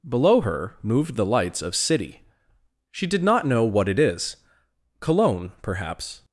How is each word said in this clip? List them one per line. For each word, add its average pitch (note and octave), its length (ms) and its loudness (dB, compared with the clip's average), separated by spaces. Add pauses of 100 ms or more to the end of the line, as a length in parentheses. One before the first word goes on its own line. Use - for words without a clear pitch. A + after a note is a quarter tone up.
Below D3+ 340 4
her F2+ 400 -6
moved C3 340 0
the A2 100 0
lights F#2+ 360 -2
of E2+ 140 -6
city. - 480 -2 (680)
She - 160 -6
did F3+ 180 -2
not G#3+ 220 2
know B2 180 4
what G2+ 240 2
it G2 120 0
is. G#2 380 0 (640)
Cologne, D3 600 0
perhaps. - 640 -8 (100)